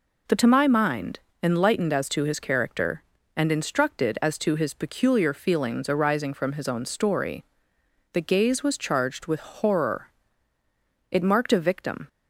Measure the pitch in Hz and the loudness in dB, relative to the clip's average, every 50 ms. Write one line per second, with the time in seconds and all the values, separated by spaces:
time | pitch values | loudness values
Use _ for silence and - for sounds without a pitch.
0 | _ _ _ _ _ - 214 202 - 233 254 269 294 285 240 220 220 180 123 107 | _ _ _ _ _ 0 2 4 6 6 6 6 6 4 4 4 2 0 -2 -4
1 | 87 - - - _ _ _ _ - 170 170 170 180 214 233 - 180 156 147 139 | -6 -8 -10 -12 _ _ _ _ 0 0 2 4 4 2 2 2 0 0 0 -2
2 | 135 - - 156 147 147 151 - - - 131 127 113 - _ - 85 85 - - | -2 -2 -2 -2 -2 -2 -4 -6 -4 -2 0 0 0 -2 _ -4 -2 -2 -2 -6
3 | _ _ _ _ _ _ _ 156 156 160 156 156 156 - - - 294 294 _ - | _ _ _ _ _ _ _ -2 0 2 0 -2 -2 -2 0 0 0 0 _ -2
4 | 135 107 113 - - 156 151 - - 170 156 160 160 143 - _ - - - - | -2 -2 0 0 -2 -2 -4 -2 -2 -2 0 0 -2 -4 -4 _ -10 -10 -4 0
5 | - 262 262 - 170 147 135 - - 190 175 156 135 117 117 127 135 - 143 147 | 0 2 2 2 2 0 -2 -2 -2 0 0 0 0 -2 -4 -6 -4 -4 -2 0
6 | 151 147 151 151 151 139 135 - 139 131 143 151 135 139 123 113 127 - - - | 0 0 0 0 -4 -6 -6 -4 -4 -4 -4 -4 -6 -4 -6 -6 -6 -8 -4 -2
7 | 220 208 185 139 - 87 71 - _ _ _ _ _ _ _ _ _ _ _ _ | 0 0 0 -2 -4 -6 -8 -10 _ _ _ _ _ _ _ _ _ _ _ _
8 | _ _ - 180 160 - 185 190 214 240 262 - - 285 277 - - - 156 135 | _ _ -6 -6 -2 0 2 2 2 2 0 0 -2 -4 -4 -4 -4 -2 0 0
9 | 127 131 - - - - 156 156 - - - - - 214 202 170 139 113 - - | 0 -2 -4 -8 -4 -4 -4 -4 -6 -18 -8 -2 0 2 2 2 0 0 -2 -4
10 | - _ _ _ _ _ _ _ _ _ _ _ _ _ _ _ _ _ _ _ | -8 _ _ _ _ _ _ _ _ _ _ _ _ _ _ _ _ _ _ _
11 | _ _ - 185 175 190 196 226 247 - 240 185 151 170 190 - - 135 - - | _ _ -2 0 2 4 2 2 4 2 2 2 2 0 -2 -2 -6 -8 -8 -8
12 | - - _ _ _ | -14 -18 _ _ _